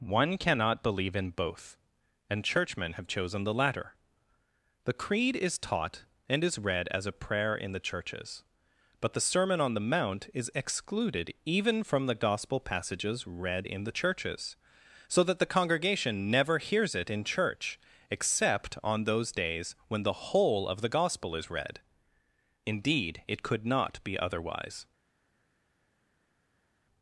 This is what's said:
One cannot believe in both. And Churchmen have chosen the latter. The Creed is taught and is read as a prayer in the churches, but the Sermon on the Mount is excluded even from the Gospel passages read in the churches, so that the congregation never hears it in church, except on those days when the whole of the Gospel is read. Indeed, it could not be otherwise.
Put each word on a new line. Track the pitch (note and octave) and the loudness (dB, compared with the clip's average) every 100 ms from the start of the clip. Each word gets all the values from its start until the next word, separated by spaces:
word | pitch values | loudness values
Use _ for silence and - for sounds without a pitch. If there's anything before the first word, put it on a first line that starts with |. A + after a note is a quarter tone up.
One | A2+ G#2+ D3+ F#3+ | 2 4 4 2
cannot | E3+ C3 G2 A#2 | 2 4 4 4
believe | A#2+ G2 F#2+ | 2 2 0
in | G2 F#2 | 0 -2
both. | F2 E2+ - - - _ _ _ _ _ | -2 -2 -4 -16 -20 _ _ _ _ _
And | G#2 | -2
Churchmen | - E3 F3 - E2+ | 0 0 0 -4 -4
have | E2+ F#2 | -6 -6
chosen | - F2+ G2 | -4 -2 -2
the | G2+ | 0
latter. | A2+ C#3 - - _ _ _ _ _ _ _ _ _ | 2 2 0 -10 _ _ _ _ _ _ _ _ _
The | - | -4
Creed | - - G#3 B3+ | -2 0 2 2
is | - F3+ - | 2 -2 -2
taught | - F#2+ D#2+ - - _ - | 0 0 0 -6 -20 _ -2
and | C#3 | 2
is | C#3+ A2+ | 2 0
read | G2+ F2+ F2 | 0 0 0
as | F#2+ | -2
a | G2 | -4
prayer | - - G#2 G#2+ | -8 -2 0 2
in | G#2+ G2 | 0 -2
the | F#2+ | -4
churches, | - F2 - - - - _ _ _ _ _ _ | -4 -6 -6 -10 -12 -14 _ _ _ _ _ _
but | A2+ | -2
the | - | 0
Sermon | - F#3 F#3+ F3 | 2 4 4 4
on | C3+ | 2
the | G#2+ | 2
Mount | G#2+ E3+ A2 G2 - | 2 2 2 -2 -4
is | - A#2+ | -6 -4
excluded | C#3+ - - - G#3 A#3 F2+ E2 - | -4 -4 -6 -4 -2 0 -2 -6 -8
even | - F3+ G#3 A3 | -2 0 2 0
from | G#3+ C#3 C3 | 0 0 2
the | |
Gospel | A2 A2 G#2 - C3 | 2 2 2 0 -4
passages | - F#2 - F#2 G#2 A#2+ - | -2 -4 -2 -4 -2 -4 -6
read | F2 F2+ F#2 | -6 -2 -2
in | F#2+ F#2+ | -4 -6
the | G#2 | -6
churches, | - F3+ F3+ F#2 - - - _ - - - - | -2 -2 -2 -6 -6 -10 -14 _ -20 -20 -20 2
so | - | 4
that | F3+ F3 | 4 2
the | F3 | 2
congregation | F#3 F3 E3 F3+ G3 B2 G2+ G2+ | 2 4 2 2 2 0 0 4
never | B2+ C#3+ D#3+ | 4 4 0
hears | - G#3 G3 | 2 0 2
it | F#2 F2 | 0 -2
in | G#2 | -2
church, | G#2 - F3+ - - - _ - _ | -2 0 0 -2 -8 -8 _ -20 _
except | G#2 - - G#3 G2+ - - | -2 0 2 2 2 -2 -4
on | - A2 | 0 2
those | G#2+ A2 A2+ | 2 2 0
days | - E2+ E2 F2 - _ | 0 -2 -2 -6 -12 _
when | G#2+ | 0
the | G2+ F#2 - | 0 -2 2
whole | F#3+ F#3+ G#2 G2 | 4 4 4 0
of | F#2 | -2
the | A2+ | 0
Gospel | D3 F3 - F#2 E2 | 2 2 0 -4 -4
is | D#2 | -4
read. | D#2+ - - _ _ _ _ _ _ _ _ - | -6 -6 -12 _ _ _ _ _ _ _ _ -6
Indeed, | G#2+ C3+ D#3 E2+ - - | -2 2 2 0 -6 -6
it | G#2 | -6
could | - A2+ | -2 -2
not | A2+ C3 G#2 - | 0 0 0 -4
be | G#2 F#2+ | -6 -2
otherwise. | F2+ F2 E2 - - - - _ _ _ _ _ _ _ _ _ _ _ _ _ _ _ _ _ _ _ _ _ | -2 -2 -4 -6 -8 -12 -18 _ _ _ _ _ _ _ _ _ _ _ _ _ _ _ _ _ _ _ _ _